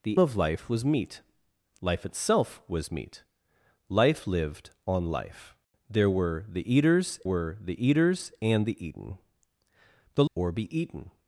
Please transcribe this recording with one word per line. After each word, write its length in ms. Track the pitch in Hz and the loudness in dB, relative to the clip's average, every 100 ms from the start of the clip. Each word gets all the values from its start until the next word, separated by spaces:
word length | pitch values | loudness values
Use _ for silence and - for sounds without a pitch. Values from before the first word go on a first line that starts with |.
The 160 | 110 185 | 0 2
of 180 | 170 107 | 4 4
life 320 | 80 82 - | 0 0 -4
was 160 | 113 | -2
meat. 380 | 131 151 87 - _ _ _ _ _ _ | 0 0 -2 -12 _ _ _ _ _ _
Life 240 | 92 87 | -2 -2
itself 580 | 90 - - 214 127 - - | -4 -6 2 2 2 -6 -6
was 240 | 85 76 | -6 -4
meat. 320 | 71 - - _ _ _ _ _ _ _ | -8 -8 -16 _ _ _ _ _ _ _
Life 380 | 98 131 156 - | 4 4 2 -2
lived 460 | 90 76 73 - _ - | -2 -2 -6 -20 _ -2
on 200 | 92 85 | -2 -2
life. 500 | 69 - - - _ _ _ _ | -4 -8 -16 -20 _ _ _ _
There 220 | 107 101 | 2 2
were 340 | 92 87 80 107 | 2 0 -4 -6
the 240 | 90 101 | -8 0
eaters 480 | 131 151 175 180 - | 2 4 2 0 -6
were 340 | - 90 82 101 | -2 -2 -2 -6
the 240 | 92 87 | -8 0
eaters 480 | 123 147 170 185 - - | 2 4 4 0 -8 -4
and 240 | 110 110 | 0 2
the 200 | 107 104 | 0 -4
eaten. 320 | 82 - 50 95 _ _ _ _ _ _ _ _ _ | -10 -12 -14 -14 _ _ _ _ _ _ _ _ _
The 100 | - 143 | 0 0
OR 200 | - 90 | 2 -2
BE 160 | 82 110 | -2 -4
EATEN. 380 | 160 165 73 85 _ | -4 -6 -8 -16 _